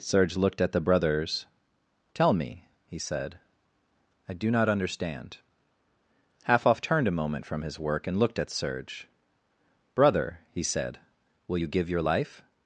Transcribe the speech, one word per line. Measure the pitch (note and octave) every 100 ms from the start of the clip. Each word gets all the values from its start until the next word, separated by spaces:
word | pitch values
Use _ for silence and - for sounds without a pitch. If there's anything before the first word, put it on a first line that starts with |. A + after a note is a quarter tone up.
Serge | - G2 F2+
looked | F#2 F#2+ -
at | F#2
the | F2+
brothers. | D#2 F2+ D#2+ D2+ E2 - - _ _ _ _ _ _
"Tell | - E3
me," | G2 B1+ F2 _ _ _
he | E2+
said. | - D2 C#2 - _ _ _ _ _ _ _ _ -
"I |
do | F2+ A2
not | A#2 G#2+
understand." | G2+ F#2 - F2 C2+ B1 - _ _ _ _ _ _ _ _ _ _ -
Halfoff | A#2+ B2+ A2+
turned | - D#3+ A2+
a | E2+
moment | D2+ D2 -
from | D#2
his | D#2 C#2+
work | D2+ D#2 -
and | F#2
looked | A#2 -
at | D2+
Serge. | - D2 C2 C2 - - _ _ _ _ _ _ _ _
"Brother," | - C#3+ F2+ B1 E2 _
he | -
said, | D#2+ D#2+ B1+ - _ _ _ _ -
"will |
you | F2+ E2
give | F#2 E2+
your | E2+
life?" | D#2 F2 D3+ - _ _